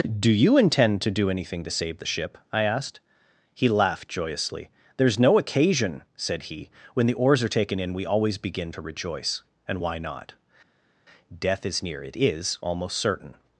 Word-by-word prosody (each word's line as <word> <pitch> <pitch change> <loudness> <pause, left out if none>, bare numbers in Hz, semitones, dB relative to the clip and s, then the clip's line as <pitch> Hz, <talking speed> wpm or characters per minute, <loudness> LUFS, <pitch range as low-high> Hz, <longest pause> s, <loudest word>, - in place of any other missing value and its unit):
"Do 115 +2 +5
you 135 - +6
intend 115 - +5
to 110 - +1
do 100 -1 +1
anything 90 -2 -5
to 80 - -9
save 85 -1 -3
the - - -13
ship?" - - -3
I 110 0 +1
asked. 125 +5 -2 0.5
He 125 - +2
laughed 105 -2 +2
joyously. - - -5 0.3
"There's 130 -3 +3
no 160 +13 +8
occasion," 135 - +2
said - - -4
he. - - -11 0.2
"When 120 -1 +2
the 120 - +3
oars 130 +1 +4
are 115 - 0
taken 100 -3 0
in 90 -1 -4
we 95 +1 -5
always 105 0 +1
begin 95 -4 -6
to - - -11
rejoice. 80 0 -5 0.2
And 95 -2 -4
why 85 -1 -3
not? 80 -5 -10 1.0
Death 95 +3 -2
is 95 -5 -2
near - - -7
it - - -13
is - - 0
almost 90 +1 -4
certain. - - -2
100 Hz, 180 wpm, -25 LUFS, 90-120 Hz, 1.0 s, no